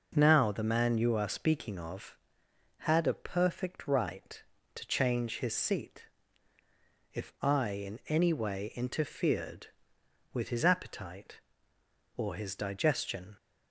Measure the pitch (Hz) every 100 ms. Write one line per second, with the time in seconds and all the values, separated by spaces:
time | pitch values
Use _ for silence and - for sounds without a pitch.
0 | _ 147 151 156 113 104 110 117 120 117
1 | 120 110 104 - 160 156 - 92 82 95
2 | - - _ _ _ _ _ _ - 160
3 | 156 - - 175 180 - 180 - - 135
4 | 101 95 _ - _ _ _ - - -
5 | 127 123 120 - 120 - - 180 - -
6 | - _ _ _ _ _ _ _ _ _
7 | _ - - _ 139 143 113 101 98 107
8 | - 156 175 147 107 98 104 - 123 -
9 | 147 - 165 107 - - - _ _ _
10 | _ _ _ 127 110 117 160 175 - -
11 | 90 92 - - _ _ _ _ _ _
12 | _ - 107 92 101 - 101 98 156 135
13 | - 92 92 101 _ _ _